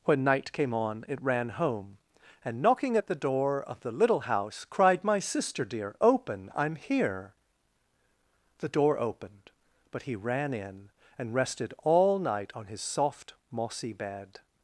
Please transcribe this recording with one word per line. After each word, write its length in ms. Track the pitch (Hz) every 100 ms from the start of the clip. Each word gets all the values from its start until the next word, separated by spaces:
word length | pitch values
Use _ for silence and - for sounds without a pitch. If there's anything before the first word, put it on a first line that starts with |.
When 180 | - 143
night 280 | 135 135 -
came 220 | - 139
on 320 | 113 110 107 -
it 140 | 147
ran 280 | 131 123 120
home, 500 | 101 165 110 98 98 _ _ - _
and 180 | 127 117
knocking 360 | 190 254 269 226
at 120 | -
the 80 | 160
door 460 | 143 135 139 139
of 180 | - -
the 100 | 120
little 300 | 117 233 180
house 440 | 110 107 104 - -
cried: 340 | - 190 180
'My 160 | 202 202
sister 460 | - 302 - - 110
dear, 300 | 117 101 -
open; 500 | 226 262 - 101 92 -
I'm 200 | 147 160
here.' 580 | - 269 147 95 98 _ _ _ _ _ _ _ _ _ _ _ _ _
The 100 | 156
door 280 | 151 147 143
opened, 520 | 117 - 98 101 - _ _ _ _
but 120 | 123
he 120 | 143 110
ran 380 | 113 127 143
in 360 | 120 98 95 101 _ _ -
and 160 | 117
rested 400 | 123 127 - 117 -
all 340 | 156 170 190 196
night 340 | 156 104 98 120
on 120 | 98
his 140 | 107
soft 520 | - - 143 - - _ _
mossy 400 | 117 113 - 123
bed. 460 | 101 101 98 98 - _ _